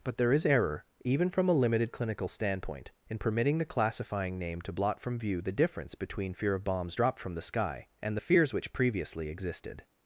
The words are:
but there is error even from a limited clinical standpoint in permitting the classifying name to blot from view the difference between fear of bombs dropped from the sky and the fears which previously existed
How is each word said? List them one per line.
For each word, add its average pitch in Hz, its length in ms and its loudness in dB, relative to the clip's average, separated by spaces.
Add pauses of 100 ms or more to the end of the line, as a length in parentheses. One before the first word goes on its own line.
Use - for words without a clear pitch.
but 123 140 -4
there 123 160 4
is 156 120 2
error 98 400 2 (180)
even 143 260 2
from 185 200 2
a 175 40 6
limited 113 380 4
clinical 110 360 -2
standpoint 95 640 -4 (160)
in 110 120 -4
permitting 120 380 2
the 160 80 0
classifying 101 720 -2
name 87 220 -4
to 90 120 -8
blot 98 260 0
from 123 200 -4
view 101 220 0
the 107 100 -2
difference 101 440 0
between 95 380 -4
fear 101 220 0
of 95 80 -4
bombs 92 340 -2
dropped 123 260 0
from 90 140 -6
the 82 80 -4
sky 80 460 -4 (140)
and 107 140 -2
the 104 60 -2
fears 170 320 4
which 98 200 -4
previously 87 560 0
existed 85 580 -6 (180)